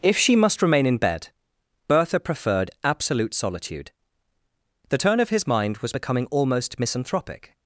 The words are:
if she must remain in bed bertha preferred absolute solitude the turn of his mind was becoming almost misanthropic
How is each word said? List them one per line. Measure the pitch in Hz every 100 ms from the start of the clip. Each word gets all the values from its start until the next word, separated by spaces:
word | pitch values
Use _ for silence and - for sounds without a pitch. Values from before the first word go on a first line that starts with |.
if | 185 208
she | -
must | 233 214 -
remain | 175 147 135
in | 123
bed | 95 82 - _ _ _ _ _ -
bertha | 151 165 180
preferred | - 151 113 95 92 _
absolute | 143 151 - 127 110
solitude | - 101 87 - 76 71 _ _ _ _ _ _ _ _ _ _
the |
turn | 139 196 226
of | 233
his | 220
mind | 156 117 104 104
was | 117
becoming | 127 - 123 127
almost | 143 135 123 - -
misanthropic | 120 123 123 190 - - - _